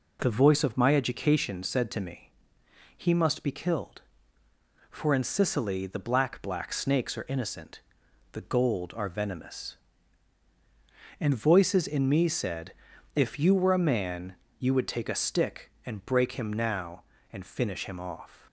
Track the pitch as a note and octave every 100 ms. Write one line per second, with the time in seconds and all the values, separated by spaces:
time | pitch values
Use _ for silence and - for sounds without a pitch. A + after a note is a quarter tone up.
0 | _ - B2+ A2 C#3+ D3 C3+ A#2+ B2+ D3
1 | B2+ A#2+ - D3+ - F#2 - B2+ A#2 A2
2 | F2+ F2 - _ _ _ _ - - _
3 | E3+ F3 D#3+ - D3 - F3+ D3+ F2+ -
4 | _ _ _ _ _ _ _ _ _ -
5 | D3+ C3+ A#2+ - G3 D3 G#2+ F#2+ F#2+ G2+
6 | A2+ B2+ C3 - G2+ F2+ - - C#3 C#3
7 | - - - C3+ A2+ - D#2+ - _ _
8 | _ _ _ A2 - B2+ B2+ G2+ F2 A#2
9 | G2 F2+ G#2 F2 - - - - _ _
10 | _ _ _ _ _ _ _ _ _ -
11 | - - D3+ B2 D3 F3+ F#3 F#3+ - D3
12 | C3+ D3+ E3+ - G2 E2 E2 - - -
13 | _ - C3+ - E3 F#3+ F#3 F#3 E3+ A2+
14 | F2+ F2 F2+ F#2 _ _ B2 C3 B2+ B2
15 | A2+ - - F3 B2+ - - _ - G#2+
16 | - B2+ B2+ - A2 G#2+ A#2 G2 F2 E2+
17 | _ _ _ G#2 - - A2+ F#2 - F2+
18 | F2+ D#2+ - - -